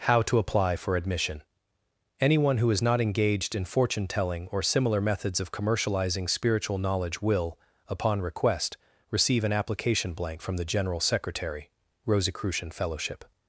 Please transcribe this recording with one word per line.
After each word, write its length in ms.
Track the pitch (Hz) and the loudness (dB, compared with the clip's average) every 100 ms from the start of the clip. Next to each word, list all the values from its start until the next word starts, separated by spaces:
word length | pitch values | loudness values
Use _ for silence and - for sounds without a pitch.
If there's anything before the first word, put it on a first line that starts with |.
HOW 180 | - 120 | 4 4
TO 160 | 110 117 | 4 2
APPLY 380 | 101 104 92 85 | 4 2 2 0
FOR 180 | - | 0
ADMISSION 480 | 90 90 87 - 76 _ _ _ _ _ _ _ _ | 0 0 -2 -2 -6 _ _ _ _ _ _ _ _
Anyone 380 | 139 156 143 120 | 4 4 4 4
who 140 | 117 | 4
is 100 | 101 | 4
not 180 | 120 120 | 2 2
engaged 540 | 113 101 107 104 - | 2 2 2 2 -2
in 120 | 104 | -4
fortune 420 | 90 131 123 - 95 | 0 2 2 0 -2
telling 400 | - 90 87 92 | 0 0 -2 -4
or 120 | 98 | -2
similar 360 | - 135 127 104 | 0 2 2 2
methods 400 | 104 98 101 92 | 2 0 -2 -4
of 120 | 92 | -4
commercializing 760 | - 104 113 - 98 95 92 90 | -4 0 0 0 0 0 -2 -2
spiritual 520 | - 117 110 - 98 | -2 0 0 0 -2
knowledge 420 | 95 95 90 - | 0 0 -2 -2
will, 380 | 107 98 85 - _ _ - | 0 0 0 -8 _ _ -10
upon 320 | 101 110 101 | -2 0 0
request, 580 | 87 - 123 85 - - _ _ _ | -4 0 0 0 -6 -8 _ _ _
receive 320 | 107 - 120 | -2 2 2
an 100 | 104 | 2
application 600 | 104 - 104 120 110 95 | 0 -2 -2 0 0 -2
blank 280 | 82 82 80 | -4 -6 -6
from 160 | - 90 | -6 -4
the 100 | 82 | -2
General 360 | 104 95 85 | -2 -2 -2
Secretary, 680 | - - - - 85 76 - _ _ _ - | 0 -2 -2 -6 -6 -8 -12 _ _ _ 0
Rosicrucian 680 | 104 92 - 101 - 85 | 2 2 -2 -4 -4 -6
Fellowship. 540 | - 90 78 - 80 - _ | -6 -4 -4 -6 -8 -14 _